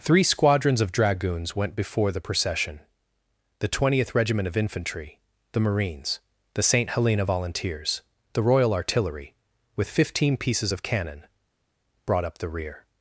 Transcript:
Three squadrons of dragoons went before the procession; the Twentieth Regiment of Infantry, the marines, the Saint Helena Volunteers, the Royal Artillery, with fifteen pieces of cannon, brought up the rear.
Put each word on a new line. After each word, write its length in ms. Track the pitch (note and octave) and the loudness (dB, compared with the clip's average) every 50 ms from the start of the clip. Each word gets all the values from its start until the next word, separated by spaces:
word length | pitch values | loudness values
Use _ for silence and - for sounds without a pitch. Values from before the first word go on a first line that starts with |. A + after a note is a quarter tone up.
| - | 4
Three 200 | - D#3 F#3+ F#3 | 6 4 6 6
squadrons 580 | - - - - D3 C#3+ C#3+ C3 C#3+ C3 A2 | 4 2 4 6 6 6 6 4 2 2 2
of 100 | A2 F#2 | 0 0
dragoons 640 | - - A2 G2+ G2 F2+ G2 F2+ F2 E2+ E2+ E2 - | 2 2 4 4 2 0 -2 -4 -2 -4 -6 -6 -4
went 200 | G2+ G2+ F#2 - | -4 -4 -2 -2
before 360 | G#2+ G2 - - A2+ G#2 G2+ | -6 -6 -2 0 0 0 0
the 160 | F2 F#2 - | -2 -4 -6
procession; 540 | - G2 - - F#2+ E2 - - - D2+ D2+ - _ _ _ _ _ _ _ _ _ _ _ _ _ _ _ | -4 -2 -2 -2 -2 -2 -2 -4 -6 -8 -16 -20 _ _ _ _ _ _ _ _ _ _ _ _ _ _ _
the 100 | - G2+ | -4 -4
Twentieth 460 | - - C3+ C3+ C3+ C3 A#2+ - - | 0 0 2 2 2 2 0 0 0
Regiment 340 | B2 A2+ G#2+ A2+ G#2+ F#2+ F2+ | 0 0 2 0 0 -2 0
of 80 | E2 | 0
Infantry, 640 | A2 G#2+ G#2+ - F2+ F2 - - D#2+ D2+ D2+ - _ _ _ _ _ _ _ | 0 -2 -2 -4 -6 -8 -6 -8 -10 -12 -14 -18 _ _ _ _ _ _ _
the 80 | - A2+ | -2 0
marines, 600 | A2 G#2+ G2+ G#2 G#2 F2+ D#2 C#2 C#2+ - - - _ _ _ _ _ _ _ | 2 2 2 0 0 -2 -4 -8 -6 -6 -6 -6 _ _ _ _ _ _ _
the 80 | - | 0
Saint 260 | - - - A#2+ A#2 - | 0 2 2 2 0 0
Helena 380 | - B2+ A#2 A#2 A2 G#2 G2 | 0 2 2 2 2 2 2
Volunteers, 800 | F#2+ F#2 F2+ F2+ F2 F2 - - F#2+ D#2 D2+ D2+ - - - _ _ _ _ _ _ _ | 0 0 -2 -2 -6 -6 -6 -6 -6 -6 -4 -6 -6 -6 -6 _ _ _ _ _ _ _
the 100 | - G#2 | 0 2
Royal 300 | A#2 C3 C3+ B2+ A2+ G2+ | 4 4 4 4 2 0
Artillery, 600 | F2+ E2+ - - - - E2+ D2 D2 C#2+ - _ _ _ _ _ _ _ _ _ | -2 -2 -2 -2 0 0 -2 -4 -8 -14 -16 _ _ _ _ _ _ _ _ _
with 140 | - G2+ - | -4 -4 0
fifteen 480 | - - D#3 - - - D3+ C#3+ C#3 | 2 0 0 0 2 0 2 2 2
pieces 340 | - - C3+ A2+ - - F#2+ | 0 0 -2 -2 0 0 -2
of 120 | F#2+ - | -4 -4
cannon, 420 | - - A#2+ G2+ F2 D#2+ D2 D2 - _ _ _ _ _ _ _ _ _ _ _ _ _ _ _ _ | -4 -4 -2 -2 -2 -6 -10 -14 -20 _ _ _ _ _ _ _ _ _ _ _ _ _ _ _ _
brought 180 | - G2+ F2+ F2 | 0 0 0 0
up 140 | E2 - | -2 -6
the 100 | - - | -8 -8
rear. 380 | E2+ D#2+ E2 D#2 D2+ D2+ - _ _ _ _ | -6 -6 -6 -8 -8 -10 -14 _ _ _ _